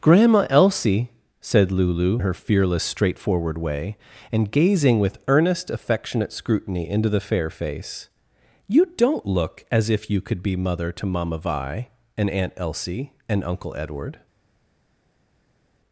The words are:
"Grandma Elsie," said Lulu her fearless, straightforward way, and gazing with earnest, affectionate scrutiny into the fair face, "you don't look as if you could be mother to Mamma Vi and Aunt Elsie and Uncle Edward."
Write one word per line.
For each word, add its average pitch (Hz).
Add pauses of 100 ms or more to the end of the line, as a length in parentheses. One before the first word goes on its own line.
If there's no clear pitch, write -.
"Grandma 208
Elsie," 127 (300)
said 98
Lulu 90
her 92
fearless, 95
straightforward 87
way, 82 (340)
and 110
gazing 147
with 98
earnest, 165
affectionate -
scrutiny 90
into 107
the 101
fair 82
face, - (580)
"you 320 (100)
don't 262
look 92
as 113
if -
you 98
could 92
be 95
mother 87
to -
Mamma 87
Vi 78 (260)
and 101
Aunt 92
Elsie 90 (160)
and 101
Uncle 87
Edward." 78 (1700)